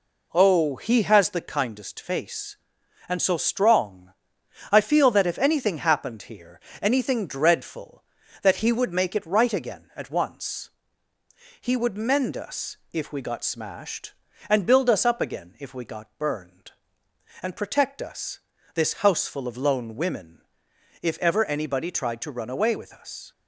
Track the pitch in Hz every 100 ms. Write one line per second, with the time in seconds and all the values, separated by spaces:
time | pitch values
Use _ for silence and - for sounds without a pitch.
0 | _ _ _ 170 196 180 156 127 - 240
1 | 165 208 185 175 - 151 127 104 101 -
2 | - 180 104 - - - _ _ _ _
3 | - 180 - 170 - - 208 202 104 92
4 | 92 _ _ _ _ - - 214 - 302
5 | 269 202 175 - 277 311 214 160 165 151
6 | 135 113 - 101 85 85 - - 208 262
7 | 262 240 175 139 156 160 - 117 90 -
8 | _ _ _ - 196 185 226 233 240 175
9 | 185 208 160 196 240 185 120 87 82 -
10 | 131 160 160 - - - - _ _ _
11 | _ _ _ _ - - - 254 233 196
12 | 226 285 233 123 - - - - _ 165
13 | - 143 123 117 - 117 107 92 156 -
14 | - _ _ _ - 208 175 262 247 214
15 | 240 233 135 110 87 _ 139 127 117 110
16 | 110 _ 151 110 90 82 - _ _ _
17 | _ _ _ - 185 - 202 - 269 -
18 | - - - - _ _ _ - 156 -
19 | 208 175 - 143 123 117 143 131 113 110
20 | 180 123 82 85 _ _ _ _ _ _
21 | 170 - 175 180 214 147 156 135 170 -
22 | 123 117 156 120 113 135 226 190 95 -
23 | - - - _